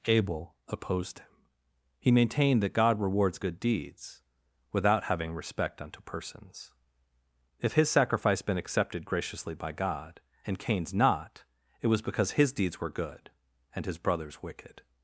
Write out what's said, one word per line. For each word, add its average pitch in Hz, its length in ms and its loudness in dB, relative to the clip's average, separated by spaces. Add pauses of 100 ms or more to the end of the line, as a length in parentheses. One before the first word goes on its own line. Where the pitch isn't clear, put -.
Abel 95 500 2 (120)
opposed - 520 -4
him; - 80 -20 (720)
he 131 120 4
maintained 120 520 4
that 95 100 0
God 113 260 4
rewards 98 400 2
good 85 240 -6
deeds, 87 600 -4 (500)
without 104 320 2
having 82 300 -2
respect - 480 -6
unto 78 200 -12
persons. - 720 -14 (880)
If - 140 0
his 156 160 4
sacrifice 117 520 2
been 92 160 0
accepted - 480 -2
graciously - 480 -4
by 78 180 -8
God, 78 480 -6 (260)
and 98 140 -4
Cain's 90 340 -2
not, 98 520 0 (360)
it 127 60 0
was 110 140 4
because 104 300 -2
his 143 200 4
deeds 92 300 -2
were 85 80 -4
good, 76 400 -6 (460)
and 90 100 -6
his 90 120 -6
brother's 80 460 -2
wicked. - 380 -14 (240)